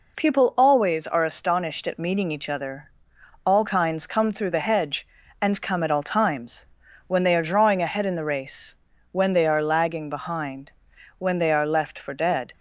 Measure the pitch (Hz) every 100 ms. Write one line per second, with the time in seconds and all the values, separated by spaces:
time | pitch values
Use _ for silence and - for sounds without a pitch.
0 | _ - 311 277 254 - 269 269 196 160
1 | 156 170 160 - 185 175 165 - - -
2 | 170 196 180 151 - 143 135 135 - _
3 | _ _ - - - 202 214 190 165 160
4 | - 220 220 202 196 165 196 214 151 139
5 | - _ - - 202 202 - 180 160 147
6 | 143 208 208 139 120 - - _ - -
7 | _ 180 180 170 160 196 214 190 165 208
8 | 202 170 151 139 135 - - - _ _
9 | _ 185 190 180 160 151 151 160 170 160
10 | 151 139 - 165 143 135 139 _ _ -
11 | - _ 185 180 165 151 151 156 143 -
12 | - 139 165 156 123 -